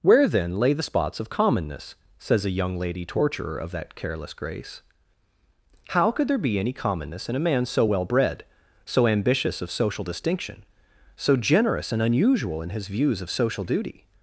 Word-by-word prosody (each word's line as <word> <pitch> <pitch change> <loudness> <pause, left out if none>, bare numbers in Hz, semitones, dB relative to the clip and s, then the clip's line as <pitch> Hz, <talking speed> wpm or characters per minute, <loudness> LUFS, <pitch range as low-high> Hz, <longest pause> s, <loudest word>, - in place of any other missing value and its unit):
Where 280 +2 +8
then 90 - 0
lay 125 +6 +4
the 160 +2 -3
spots - - -1
of - - -6
commonness? 75 -4 0 0.2
says 100 - +1
a 100 - -1
young 90 -1 -2
lady 90 0 -4
torturer - - -1
of 85 - -7
that 85 -3 -8
careless 80 -2 -7
grace. - - -9 1.1
How 215 - +4
could 290 +4 0
there 280 -2 +2
be 110 -6 0
any 110 +6 -1
commonness 90 - -4
in 120 - -2
a 145 +6 -1
man 135 -7 +2
so 125 - +2
well 100 -4 +2
bred, - - +1 0.4
so 120 -2 +3
ambitious 115 +4 +1
of 90 -1 -6
social 105 -3 -1
distinction, 160 - -4 0.5
so 140 - +3
generous 190 - +2
and 115 -1 0
unusual 120 - +2
in 80 - -7
his 100 +1 -6
views 110 0 0
of 85 - -7
social 115 -5 -1
duty? - - -3
105 Hz, 180 wpm, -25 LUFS, 90-130 Hz, 1.1 s, Where